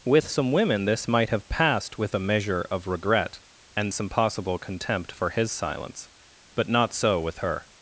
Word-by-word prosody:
"With 150 +5 +5
some 135 -4 +1
women 150 - +3
this 110 +2 +1
might 115 -1 +3
have 110 -2 -2
passed 160 -2 +2
with 105 -1 -2
a - - +1
measure 100 -2 0
of 95 0 -4
regret, 90 -2 +1 0.4
and 105 -2 -1
some 100 0 -3
possible 105 -5 0
contempt 90 -1 -4
for - - -2
his 115 0 0
silence, - - -6 0.5
but - - 0
not 120 -1 +3
so 105 -6 +3
with 80 0 -5
her. - - -3
105 Hz, 185 wpm, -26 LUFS, 95-115 Hz, 0.5 s, With